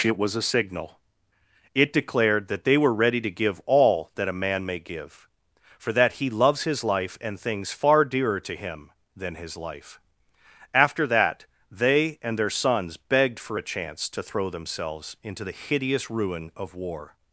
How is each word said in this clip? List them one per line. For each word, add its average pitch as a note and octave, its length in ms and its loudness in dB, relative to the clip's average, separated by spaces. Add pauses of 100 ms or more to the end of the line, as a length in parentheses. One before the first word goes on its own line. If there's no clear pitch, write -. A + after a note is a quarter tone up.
It A2 140 2
was G#2 180 0
a A2+ 60 0
signal. F#2 580 -2 (720)
It C#3+ 200 4
declared A2 540 2
that G2 160 -4
they C3+ 140 4
were D3 160 4
ready A#2 280 2
to A2 100 -4
give G2 340 -2
all A2+ 500 4
that G2 140 -2
a F#2 40 -4
man F#2+ 320 -2
may F2+ 140 -4
give D#2+ 480 -12 (500)
for - 160 -4
that B2 200 6
he C3+ 160 -2
loves B2+ 320 4
his D3 220 -2
life G2 380 0
and G#2 180 -6
things G2+ 320 -6
far D3+ 340 4
dearer B2 340 0
to F#2 160 -8
him D#2 360 -10 (260)
than F#2 160 -6
his E2 240 -12
life. D#2+ 420 -12 (760)
After C#3+ 320 4
that, A2 400 0 (240)
they C#3+ 500 0
and A2+ 160 -4
their G#2 140 0
sons G2+ 460 -2
begged C3 420 0
for - 180 -8
a G#2+ 80 -4
chance D#2 460 -8
to - 120 -6
throw G2 280 -4
themselves E2 760 -8
into G#2 220 -10
the F#2 80 -8
hideous C3+ 580 -2
ruin F2+ 460 -4
of F2+ 180 -10
war. E2+ 400 -10 (180)